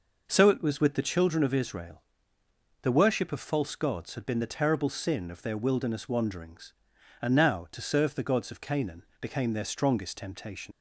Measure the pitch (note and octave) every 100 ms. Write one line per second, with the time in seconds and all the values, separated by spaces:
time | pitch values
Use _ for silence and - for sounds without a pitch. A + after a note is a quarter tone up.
0 | _ _ _ - G3+ - D#3 C#3+ D3+ C#3+
1 | - - F#3 D#3+ C#3 C3+ A#2+ F#2 E2+ E2+
2 | _ _ _ _ _ _ _ _ C3 B2+
3 | G#3 - F#3 C3+ - D#3 C#3+ - D3 F2+
4 | - - G#2 A#2 A#2 - D3+ D#3 C#3+ -
5 | - C3+ F2 F2 A#2 G#2+ B2 C3 B2 A2
6 | - A#2+ A2 F#2 E2 E2 - _ _ _
7 | - - B2 C3 D#3+ F#2 E2+ - - C#3+
8 | D3+ - A#2+ B2+ - - - C#3+ G#2+ E2
9 | _ _ - C#3+ A#2+ G#2+ G2+ - C#3 A#2
10 | G2 - G2+ F#2 A2 F#2+ - -